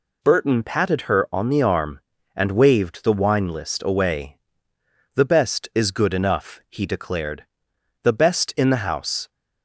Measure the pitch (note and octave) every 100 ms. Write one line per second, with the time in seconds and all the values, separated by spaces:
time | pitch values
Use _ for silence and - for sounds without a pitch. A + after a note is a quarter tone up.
0 | _ _ C#3+ E3+ C#3+ A#2+ A2 D3+ F3+ D3+
1 | - G2 - F2+ A2+ D3 A#2 E2+ D2+ C#2
2 | _ _ _ - G2 G2 C#3 A#2+ F2+ -
3 | A2+ G2+ G2 G#2 F#2 D#2 D2 - - F#2+
4 | F#2+ D2+ C#2 _ _ _ _ _ _ _
5 | _ - C3 E3 A#2+ - - A2+ G#2 F#2+
6 | G2+ F#2 F#2+ E2 - - _ - F#2+ F#2+
7 | - F2 D2+ D2+ _ _ _ _ _ _
8 | B2 A2 E3 F3+ - - C3 B2+ G2 D2
9 | - - - _ _ _